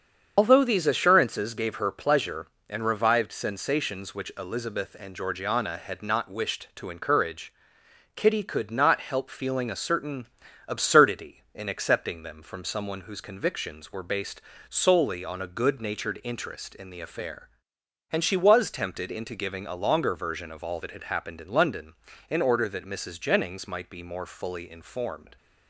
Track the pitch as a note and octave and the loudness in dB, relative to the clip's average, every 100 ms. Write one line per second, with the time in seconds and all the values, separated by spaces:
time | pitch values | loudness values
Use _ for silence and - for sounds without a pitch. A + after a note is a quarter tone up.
0 | _ _ _ - G#3+ C4 B3 G3+ D3+ B2+ | _ _ _ 4 8 8 8 4 2 4
1 | F3+ F#3 B2 - G#2+ A2+ A2+ - G2+ - | 8 8 6 0 -4 -2 -4 0 -4 0
2 | C#3+ D3 F2+ D#2 D#2+ _ _ G#2+ A2+ G#2+ | 2 2 2 -8 -10 _ _ -2 0 2
3 | A2+ A#2+ G#2+ - A2+ G2+ - D3 - F#2+ | 4 4 0 -4 -6 -4 -2 -2 -2 -6
4 | G2 G2+ F#2 - F#2 A#2 A#2 G#2 G2 - | -8 -8 -8 -8 -6 -6 -4 -6 -8 -10
5 | G2 F#2 F#2+ F2+ F#2+ A#2+ G2 E2+ - F#2 | -14 -6 -4 -2 0 0 0 -6 -8 -8
6 | G#2+ A2+ - G2 A2 - - - F#2+ E2+ | 0 -2 -2 -4 -4 -4 -12 -12 -10 -6
7 | - C#3+ E2+ D#2+ - _ _ _ _ - | 0 2 2 -4 -16 _ _ _ _ -20
8 | _ - G#3+ G#3+ - C#3 G2+ A#2 D3+ D3 | _ 2 2 2 -2 -4 -2 2 4 4
9 | - C3+ - - C3 C3 B2 F#2+ - E3+ | 0 -4 -4 -6 -2 -2 -2 -6 -2 -2
10 | D3 C#3 A#2 _ - - - A#2+ - D#3 | -2 -8 -10 _ -20 -20 -8 -4 8 10
11 | C3 F2+ D2+ - _ - G#2 F#2+ - B2 | 10 4 -8 -18 _ -8 -6 -4 2 2
12 | - E2 D#2+ D#2+ D#2 F#2 F2 G#2+ G2+ F#2+ | 2 -6 -10 -12 -12 -10 -6 -4 -4 -6
13 | F2+ G#2 - G2 C3+ - - D#2 - G2 | -8 -12 -10 -4 -4 -4 -10 -10 -10 -10
14 | F2 G2+ G2 - - - - - - F3+ | -4 -4 -4 -12 -18 -20 -10 2 6 6
15 | B2+ F2+ F2 F#2 F#2 F2+ B2+ C3+ A2 G#2+ | 4 0 -6 -6 -6 2 0 2 -6 -4
16 | A2+ G2+ A#2+ A#2+ - D#2+ - - F#2+ F2 | -6 -6 -6 -8 -8 -10 -14 -14 -14 -12
17 | E2 - E2+ D2 - _ _ _ _ _ | -10 -8 -8 -10 -18 _ _ _ _ _
18 | _ D#3+ - F#3+ F#3+ A#3 C#3 - F#2+ - | _ -2 0 4 8 6 4 -4 -6 -4
19 | F#2 G2 A2+ G#2 G2 F#2+ G2+ F2+ G2+ D#3+ | -6 -6 -8 -6 -6 -6 -8 -2 2 2
20 | C3+ E2+ F2 D#2+ E2 D#2+ E2+ E2+ E2+ - | 2 -2 -4 -6 -8 -8 -6 -6 -6 -10
21 | - F2 - E2 D#2+ B2 E3+ F#2+ D#2 _ | -4 -4 -4 -12 -2 2 2 -2 -12 _
22 | - - - D#3+ C3+ A#2 A2 F#2 E2 G2 | -20 -20 -6 0 2 2 0 -4 -6 -8
23 | F2+ E2+ C3+ G3 F2+ F#2 - F2+ F2 F2+ | -8 -8 0 0 0 -8 -8 -8 -8 -12
24 | F2 F2+ F2 - F#2 F2 F2 E2+ - B2+ | -8 -8 -8 -6 -6 -6 -8 -14 -10 -6
25 | A#2+ D#2 - - _ _ | -4 -6 -14 -20 _ _